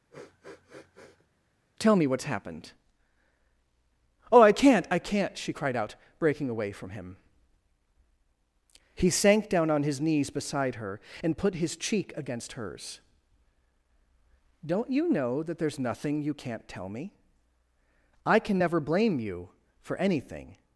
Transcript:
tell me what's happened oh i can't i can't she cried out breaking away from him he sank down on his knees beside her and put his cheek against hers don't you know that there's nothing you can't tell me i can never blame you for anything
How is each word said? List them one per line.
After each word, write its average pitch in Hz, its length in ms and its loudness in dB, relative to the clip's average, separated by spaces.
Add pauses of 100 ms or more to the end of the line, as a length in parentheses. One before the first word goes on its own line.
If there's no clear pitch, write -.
(1800)
tell 220 180 4
me 156 120 4
what's 127 160 -2
happened 92 480 -8 (1600)
oh 233 100 10
i 208 100 10
can't 233 380 6
i 180 80 0
can't - 400 -2
she - 160 -6
cried 135 220 -4
out 107 200 -6 (220)
breaking 147 320 0
away 110 220 -4
from - 180 -14
him 92 280 -12 (1800)
he 185 160 2
sank 208 380 4
down 160 220 2
on 147 140 2
his 143 160 -2
knees 151 300 0
beside 135 460 -4
her 104 240 -10 (220)
and 160 140 0
put 196 180 -2
his 160 220 -4
cheek - 400 -4
against 131 360 -10
hers - 480 -12 (1600)
don't 190 260 -2
you 302 200 2
know 139 320 0
that 160 160 -6
there's 156 200 -2
nothing 143 440 -2
you 143 120 -4
can't 113 320 -10
tell 95 220 -12
me 127 240 -10 (1120)
i 185 140 6
can 202 220 0
never 170 220 4
blame 165 380 2
you 92 320 -6 (300)
for - 160 -8
anything 113 640 -4 (180)